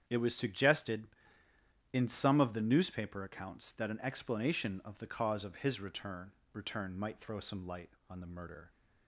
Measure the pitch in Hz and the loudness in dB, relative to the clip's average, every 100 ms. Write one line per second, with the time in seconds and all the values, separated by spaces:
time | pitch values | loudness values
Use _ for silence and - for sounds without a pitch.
0 | _ 120 117 - 117 92 135 151 - 110 | _ 2 2 2 -2 6 6 6 2 -4
1 | 110 _ _ _ _ _ _ _ _ 131 | -6 _ _ _ _ _ _ _ _ 0
2 | 120 - 143 147 127 110 110 139 185 - | 2 4 6 8 6 4 4 4 4 -2
3 | 104 101 98 - 95 - - - 110 110 | -6 -6 -8 -8 -10 -10 -14 -4 -4 -2
4 | 127 - - 110 127 170 110 95 - 101 | -4 -4 -2 0 2 0 -2 -4 -8 -12
5 | 110 - 113 107 101 - 139 113 98 - | -10 -2 0 0 -4 -2 -2 -2 -8 -8
6 | 101 90 95 _ _ 107 - 110 95 92 | -8 -8 -10 _ _ -10 -6 -4 -4 -4
7 | 107 - - 104 - 101 90 90 85 _ | -4 -6 -8 -6 -6 -6 -6 -8 -10 _
8 | _ 92 87 87 85 76 80 _ _ _ | _ -12 -10 -10 -10 -12 -18 _ _ _